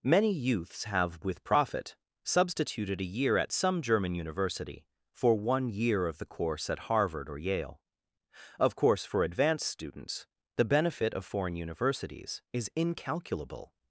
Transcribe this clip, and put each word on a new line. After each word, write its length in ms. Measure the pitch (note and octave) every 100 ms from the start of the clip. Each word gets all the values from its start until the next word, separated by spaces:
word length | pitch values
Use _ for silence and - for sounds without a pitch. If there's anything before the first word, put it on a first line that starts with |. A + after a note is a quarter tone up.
Many 300 | B2+ F3 A3
youths 520 | F3+ B2+ G#2+ E2+ -
have 380 | G#2+ G2 F2+ E2
with 200 | F#2+ F2
profit 520 | - B2 C#3 - - - _ _
substituted 760 | - F3+ F3+ - D3 - G2 F#2
a 40 |
year 320 | F#2 G#2 C3+ G2+
at 140 | D#2+
some 320 | - F#3 F3+
German 320 | A#2 A2 F#2
university 720 | F2 D#2+ E2 F#2+ - F2+ - _ _ _
for 220 | - B2
one 340 | A2 G#2 C3 B2+
year 380 | G2+ A#2 G2+ F2
of 100 | D#2
the 80 |
course 460 | - - E2 D2+ -
at 180 | D#2 -
Harvard 400 | A2 G2 D#2 C#2
or 80 | D2
Yale. 460 | E2+ F#2+ C2+ C#2 _ _ _ _ _ - - -
Of 160 | B2
course 300 | - C#3 G2+
for 180 | - G2+
advanced 440 | E2+ F#2 D3+ D#3 -
students 580 | - D2+ - - - - _ _ -
the 80 |
benefit 480 | A2+ C#3+ E3+ - A2
of 100 | -
foreign 320 | - G#2 F#2
universities 840 | E2+ E2 D#2+ C3 - - - - - _
is 200 | B2 G2+
incalculable. 1000 | - E3+ E3+ - D#3+ - E2 C#2 A#1 G1+ _ _